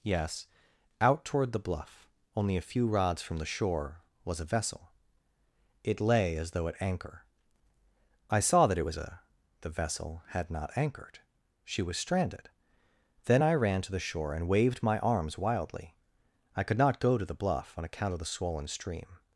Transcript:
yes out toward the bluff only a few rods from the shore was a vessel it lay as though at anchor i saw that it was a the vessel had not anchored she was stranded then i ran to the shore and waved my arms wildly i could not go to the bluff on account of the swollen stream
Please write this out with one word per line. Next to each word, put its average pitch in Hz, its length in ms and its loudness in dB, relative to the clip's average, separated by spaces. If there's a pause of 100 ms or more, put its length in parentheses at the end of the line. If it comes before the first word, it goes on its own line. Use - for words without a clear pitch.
yes 85 440 -2 (520)
out 135 260 4
toward 135 260 0
the 113 80 -2
bluff - 500 -8 (260)
only 101 220 2
a 87 40 0
few 120 260 0
rods 95 340 2
from - 160 -6
the 78 80 -2
shore 78 560 -2 (240)
was 85 140 -4
a 82 60 -6
vessel - 440 -4 (960)
it 107 180 -2
lay 107 360 4
as 82 140 -4
though 85 160 -2
at - 140 -6
anchor - 440 -4 (1040)
i 107 100 4
saw 165 280 6
that 92 100 2
it 80 100 0
was 80 120 -4
a 80 240 -12 (400)
the 82 100 -8
vessel 80 580 -6
had 87 220 -6
not 78 260 -6
anchored - 420 -4 (460)
she - 180 -4
was 87 160 -4
stranded 175 500 -2 (760)
then 127 180 6
i 160 140 4
ran 98 280 2
to - 80 -10
the 95 80 -2
shore 78 360 -4
and 85 120 -2
waved 113 360 4
my 110 160 2
arms 95 400 0
wildly 98 560 -4 (600)
i 95 80 -2
could 107 140 0
not 131 240 4
go 123 160 4
to 98 80 -2
the - 100 -6
bluff 92 400 -2
on 82 100 -6
account 95 280 -4
of 85 60 -4
the 80 80 -6
swollen 80 400 -4
stream - 400 -8 (280)